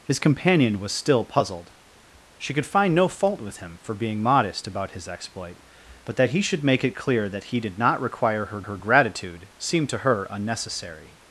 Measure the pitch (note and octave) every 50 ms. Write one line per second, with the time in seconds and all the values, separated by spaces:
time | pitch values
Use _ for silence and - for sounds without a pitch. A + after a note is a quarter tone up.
0 | _ - C#3 - - D#3 C3+ - - F3+ F#3 E3 C3 A2+ G#2 F#2+ G2+ G2+ - -
1 | - D3+ C#3 A#2 G2+ - - B2+ G#2+ - F#2+ E2+ E2+ - - _ _ _ _ -
2 | - - - - - - - - - - C3+ D3+ C#3+ - - G3 G3+ F#3+ D#3+ E3+
3 | F#3 C3 - - - G3 G#3 - A2+ G2 - - F#2+ F2 E2+ - - - A2 G2+
4 | A2+ A2 G#2+ G#2+ G#2+ A#2+ C#3 C#3 A2 F#2+ - - - G#2+ F#2 G2+ G2 F#2 - F#2
5 | F2 F#2+ F2 - - - - F#2+ F2+ F2 F2+ - - - - - - - - -
6 | - - G#2+ - B2+ A#2 B2+ F#3+ G3+ - G3 D#3 D3 C#3 C3 B2+ - B2+ - -
7 | - D3 B2+ A2+ G#2 G2 F#2+ G2 - - B2 A#2+ A2+ G#2+ F2+ G2+ A#2+ C3 D3 D3
8 | C3+ A#2 - - B2+ A2+ G#2+ G#2+ G#2 - G#2 G#2 F#2+ G2+ G#2 F#2+ F#2 G#2+ A#2+ C#3
9 | C3+ A2 - - - F2+ E2+ E2+ E2+ - - _ - - - E3 D3+ B2 - G#2+
10 | - C3+ A#2+ G2+ F#2+ - G#2 G2+ G2+ A2+ A#2 - - - - - G#2 F2+ D#2+ D#2
11 | D2+ - - - - -